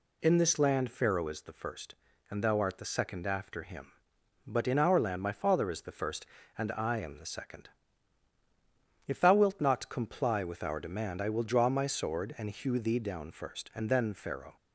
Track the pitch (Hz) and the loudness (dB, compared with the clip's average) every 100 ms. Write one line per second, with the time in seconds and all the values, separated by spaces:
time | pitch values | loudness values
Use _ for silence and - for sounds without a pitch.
0 | _ _ 160 170 170 - 143 135 123 - | _ _ 4 6 4 4 4 4 0 0
1 | 117 92 78 76 - - 76 - - - | 2 2 0 -6 -12 -10 -10 -10 -16 -18
2 | _ _ _ 104 110 107 98 - 98 - | _ _ _ -2 2 2 0 -2 -6 -4
3 | 107 92 98 98 - 85 80 85 71 _ | -2 -4 -4 -4 -4 -10 -10 -14 -14 _
4 | _ _ _ _ - 113 113 135 156 185 | _ _ _ _ -4 -2 0 2 4 4
5 | 104 90 98 101 196 180 98 80 - - | 2 0 -4 -2 0 2 0 -4 -10 -6
6 | 78 - - - - - 107 107 113 117 | -6 -6 -14 -20 -16 -6 -6 -2 -2 -2
7 | 80 71 82 - - - - _ _ _ | -6 -10 -10 -12 -12 -18 -20 _ _ _
8 | _ _ _ _ _ _ _ _ _ _ | _ _ _ _ _ _ _ _ _ _
9 | - 135 180 208 202 - 143 127 - - | -6 4 6 8 6 4 2 2 -2 -4
10 | 113 - 123 107 90 85 85 78 80 98 | -6 -2 0 0 -2 -4 -4 -4 -4 -4
11 | 107 90 104 110 113 123 123 135 139 - | -4 -2 -2 -2 2 4 4 2 -2 -2
12 | 82 82 104 147 107 - 135 123 110 120 | -2 -2 -4 -6 -8 -4 -2 0 0 -2
13 | 101 90 76 - 80 - - 113 110 127 | -2 -6 -10 -10 -10 -10 -12 -6 0 2
14 | 110 98 92 67 71 - _ | 2 -4 -6 -6 -8 -20 _